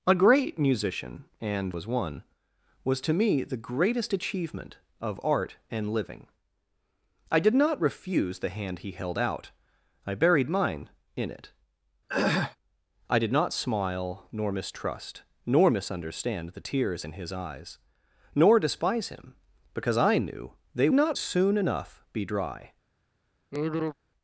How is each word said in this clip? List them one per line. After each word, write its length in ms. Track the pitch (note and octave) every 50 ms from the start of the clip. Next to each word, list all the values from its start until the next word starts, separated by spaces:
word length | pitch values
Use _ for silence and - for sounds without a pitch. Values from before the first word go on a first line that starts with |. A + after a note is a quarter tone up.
| _
A 80 | - F#3+
great 420 | E3+ F#3+ G#3+ B3+ C#4+ C4 - -
musician 680 | - D3 C#3 C3 G#2+ G2+ F#2+ - - - B1 B1 - - _ _ _
and 340 | A2+ G#2+ G#2 G2+ G2 F#2
was 140 | F2+ E2+ F2
one 380 | G#2+ B2 B2 G2 D#2 C#2+ C2+ - _ _ _ _ _ _ _ _ _ _ _ _
was 160 | C3 C3 -
to 120 | - E3 D#3+
me 300 | F3+ A3+ A3+ E3 C3+ F#2+
the 260 | - C3+ A#2+ G#2+ -
greatest 420 | B2 C3 F3 A3 A#3+ B3 A3 -
achievement 680 | G#3 F#3 - - - F#3 E3+ D#3 - F#2+ - - - _ _ _ _ _
of 200 | - A2 G2 -
Art 360 | - D3 D3 A2+ F#2 - - _ _ _
and 240 | A#2 A2 G#2 G#2 A2
Living. 320 | A2 F#2+ - B1+ A1 - _ _ _ _ _ _ _ _ _ _ _ _ _ _ _ _ _ _ _ _ _
I 80 | -
did 160 | E3 E3 G#3+ A3
not 260 | C4+ C#4+ D#4 D#4 -
refuse 600 | E3+ C#3 - - - F3+ F#3+ D3+ G2+ F2+ F#2 -
the 100 | - F2+
hand 300 | F#2 G#2+ G#2 F#2+ F2+ F2
he 120 | - G2+
held 240 | F2+ - G2 F2+ E2+
out. 360 | G2+ A#2+ A2+ E2 - - - _ _ _ _ _ _ _ _ _ _ _
I 80 | G2+ G2
buried 340 | G2+ D#3 F3 F3+ D3 B2+ C3
mine 400 | E3+ G3 F3+ A2+ E2 C#2+ - - _ _ _ _ _
in 140 | B2+ A2+ F2
it. 220 | - - - - _ _ _ _ _ _ _ _ _ _ _ _ - F#3+ G#3 G3 D3+ F#3 D#3 - - _ _ _ _ _ _ _ _ _ _ -
I 80 | A#2+ A#2
did 140 | A#2 G#2
not 200 | B2 D3 F3 -
smile 760 | - - - C3 A#2 G#2 G2 F#2 F#2 F#2 F#2 F2+ F2+ G2 - _
nor 180 | - G#2+ G#2+ G#2
mistrust, 760 | G2 G2 F#2 - - - - F#2+ - - - - - - _ _ _ _ _
nor 260 | A#2+ B2 D3+ F#3 E3+
misunderstand 800 | A#2+ G2 - - G2 F2 E2 D#2+ - - - B2+ A2 F2 E2 E2+
the 140 | - - -
tears 400 | - - C3+ B2 G2+ F2+ E2
in 120 | - D#2 D#2
his 180 | - F2+ E2
eyes, 460 | F#2+ F#2 F2+ D#2+ C#2+ C2+ D#2+ - - _ _ _ _ _ _ _ _ _ _ _
nor 280 | - C#3+ D#3 G3 A#3 A3
despise 480 | E3 C#3+ - - - F#3 A#3 A#3 - -
him 260 | - - - - - _ _ _ _ _ _ _ _
because 240 | - - B2 A2 A2+
I 200 | C#3+ G3+ A3+ D3+
knew 340 | G#2 D#2 - G1+ B1 - - _ _ _
they 160 | _ B2+ C3 D#3+
not 260 | B3+ C4+ D4+ E4 D4+
soon 400 | - - - - F3+ F#3 G3 G#3
enough 440 | G#3 G3 C#3+ G2 D2 D#2 - - - _ _ _
be 100 | A2 G2
dry. 480 | F#2+ G#2 G2+ F#2 D2 A1+ G1+ G1+ - _ _ _ _ _ _ _ _ _ _ _ _ _ _ _ _ C#3+ D3 D3+ D#3+ D#3 D#3+ D#3 D#3 D3 _ _ _ _ _